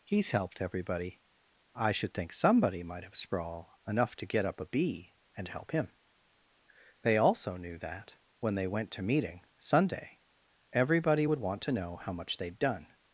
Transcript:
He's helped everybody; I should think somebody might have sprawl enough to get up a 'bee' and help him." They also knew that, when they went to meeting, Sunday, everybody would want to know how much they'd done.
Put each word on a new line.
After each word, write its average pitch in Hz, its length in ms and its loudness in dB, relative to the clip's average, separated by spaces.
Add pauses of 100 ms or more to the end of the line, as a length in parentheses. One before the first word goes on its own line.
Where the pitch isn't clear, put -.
He's 208 280 2
helped 98 300 0
everybody; 90 600 -4 (540)
I 110 160 2
should - 220 -2
think 87 200 -4
somebody 131 500 4
might 87 200 -8
have - 120 -18
sprawl 85 720 -4
enough 113 300 2
to - 80 -8
get 101 200 2
up 90 160 -4
a 85 60 -6
'bee' 107 480 -2 (220)
and 92 140 -8
help - 220 -8
him." 147 220 -2 (1080)
They 110 160 4
also 110 400 2
knew 87 220 -10
that, 87 360 -10 (240)
when 107 160 0
they 95 120 0
went 101 260 -4
to 98 100 -6
meeting, 98 420 -2 (140)
Sunday, - 600 2 (500)
everybody 151 540 2
would 151 160 2
want 101 240 -4
to 143 100 -2
know 87 220 -2
how 95 180 -6
much 85 260 -6
they'd 87 200 -8
done. 101 340 -2 (220)